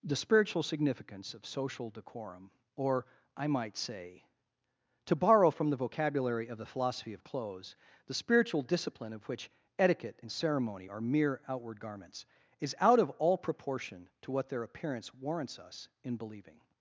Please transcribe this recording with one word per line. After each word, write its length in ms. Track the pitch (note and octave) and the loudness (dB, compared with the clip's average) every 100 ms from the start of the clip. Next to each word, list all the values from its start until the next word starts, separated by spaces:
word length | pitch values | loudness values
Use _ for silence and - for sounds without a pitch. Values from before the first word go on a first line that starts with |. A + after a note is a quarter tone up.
The 120 | D3+ | -2
spiritual 480 | C#3 - A3 G#3 F3 | -2 6 6 6 0
significance 720 | D3+ D3+ D3 B2 G#2+ G2 - | -2 2 2 0 -8 -14 -12
of 100 | A2 | -14
social 460 | - C#3 C3+ - A#2 | -10 -6 -6 -6 -10
decorum, 600 | G#2+ - A#2+ G#2 F2+ F#2+ _ _ | -10 -14 -12 -12 -12 -18 _ _
or, 300 | - C3+ C3 - _ _ - | -4 0 0 -2 _ _ -4
I 80 | |
might 320 | D3+ C#3 A2 - | 0 0 -2 -6
say, 480 | - G#2 F2+ F2+ _ _ _ _ _ _ _ _ | -8 -8 -12 -16 _ _ _ _ _ _ _ _
to 100 | - | -2
borrow 360 | D#3 F3+ A3 E3+ | 2 8 8 8
from 180 | - D3+ | 6 0
the 60 | |
vocabulary 720 | C3 B2 - D3+ C#3+ B2+ A#2 A#2 | 0 -2 -2 -2 0 0 -2 -4
of 100 | A2 | -10
the 80 | |
"Philosophy 480 | G#2+ C3 B2+ - A#2 | -8 -2 -2 -2 -10
of 100 | G2+ | -12
Clothes," 520 | - C#3 G#2+ F#2 - - _ - - | -8 -6 -6 -8 -14 -20 _ -20 -8
the 80 | |
spiritual 480 | C3 - A#3 A3+ D#3 | -8 4 4 4 -2
discipline 500 | B2+ E3+ - - A2+ | 0 -2 -2 -8 -10
of 160 | A2 - | -10 -8
which 220 | B2 - _ _ - | -8 -10 _ _ 2
etiquette 420 | F#3 E3 A2+ - | 4 4 -2 -12
and 100 | A2+ | -12
ceremony 580 | - D#3+ D3 A#2 G2 F#2 | -2 0 2 0 -4 -10
are 140 | G#2 | -4
mere 400 | A#2 D3+ D3 C3 - | 2 4 2 0 -6
outward 320 | C3 A#2 G#2+ | -8 -8 -10
garments, 480 | A2 G#2 F2 - - _ _ _ | -10 -12 -14 -16 -18 _ _ _
is 160 | C#3+ - | -8 4
out 200 | G3 A#3+ | 6 6
of 100 | D3 | 4
all 300 | - D#3+ F3+ | 2 2 2
proportion 720 | - D3+ - C3 - F#2 F2 _ | -2 -4 -4 -4 -6 -14 -18 _
to 100 | - | -4
what 180 | C3+ C3 | -4 -2
their 120 | B2+ | -6
appearance 540 | A2+ - D#3+ A#2+ - | -6 -6 -4 -4 -8
warrants 420 | C3 C3+ E3 B2+ - | -10 -6 -4 -6 -10
us 320 | F2+ - - _ | -16 -16 -18 _
in 120 | B2+ | -8
believing. 460 | A#2 A2 G#2+ F2 D#2 _ _ | -6 -6 -12 -18 -20 _ _